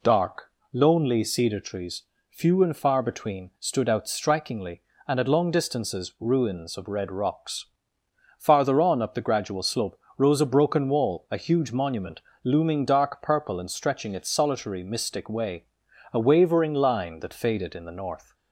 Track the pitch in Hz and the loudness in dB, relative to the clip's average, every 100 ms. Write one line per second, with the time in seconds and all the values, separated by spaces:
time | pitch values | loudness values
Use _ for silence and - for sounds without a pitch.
0 | 113 107 90 - - _ _ 123 147 170 | 4 4 2 -8 -20 _ _ 4 4 4
1 | 139 117 107 - 120 101 - 95 90 - | 2 0 0 0 0 0 -6 -10 -10 -12
2 | _ _ _ - 165 185 180 147 139 135 | _ _ _ -2 2 4 2 2 0 2
3 | 120 - 110 95 92 _ - - 120 110 | -2 -6 -8 -8 -12 _ -4 0 2 0
4 | - - - 156 - 113 90 85 _ _ | -2 -4 0 -2 -2 -8 -8 -12 _ _
5 | - 127 123 156 175 165 - 123 104 98 | -4 -2 2 2 2 0 -2 -6 -4 -6
6 | 87 _ 113 131 117 90 82 - 95 101 | -8 _ 0 2 2 -4 -10 -12 -6 -6
7 | 95 95 98 - - - - _ _ _ | -4 -4 -4 -4 -12 -12 -12 _ _ _
8 | _ _ _ _ - 147 139 135 175 139 | _ _ _ _ 4 6 6 4 4 2
9 | 107 - 113 107 98 95 - 127 101 _ | -2 -4 0 -2 -2 -6 -4 -2 -4 _
10 | _ - 139 147 143 135 147 151 135 147 | _ 2 4 4 4 4 4 2 0 0
11 | 120 85 _ 104 - 170 131 120 139 117 | -2 -4 _ -10 0 0 0 -2 -4 -4
12 | 87 85 _ _ 127 147 160 151 135 139 | -8 -12 _ _ 0 2 2 0 2 2
13 | 139 - - 151 - 90 90 - - - | 2 -4 -2 -2 -2 -8 -8 -4 -4 -4
14 | 110 95 - - 147 131 113 92 92 113 | -6 -8 -4 0 0 -2 -6 -8 -6 -6
15 | - 101 - 110 110 87 _ _ _ _ | -6 -8 -8 -6 -6 -8 _ _ _ _
16 | - 120 113 160 175 170 156 143 139 113 | -4 0 4 6 6 4 2 2 2 0
17 | 87 80 87 - 117 110 87 87 85 87 | -4 -8 -12 -4 -2 -2 -4 -8 -12 -10
18 | 95 80 _ _ _ | -10 -10 _ _ _